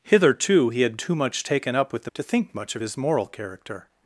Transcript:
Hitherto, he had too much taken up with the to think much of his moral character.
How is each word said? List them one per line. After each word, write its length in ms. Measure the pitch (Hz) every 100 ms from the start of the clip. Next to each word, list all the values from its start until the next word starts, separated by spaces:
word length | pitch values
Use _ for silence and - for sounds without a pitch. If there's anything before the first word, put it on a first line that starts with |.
Hitherto, 640 | - 208 165 - - 190 120
he 120 | 117
had 160 | 120 113
too 180 | -
much 300 | 165 131 -
taken 320 | - 139 - 127
up 160 | 135
with 120 | 127
the 60 | -
to 100 | -
think 300 | - 240 -
much 220 | - 104
of 80 | 117
his 160 | 110 135
moral 300 | 139 147 95
character. 600 | - 101 92 - 98 _ _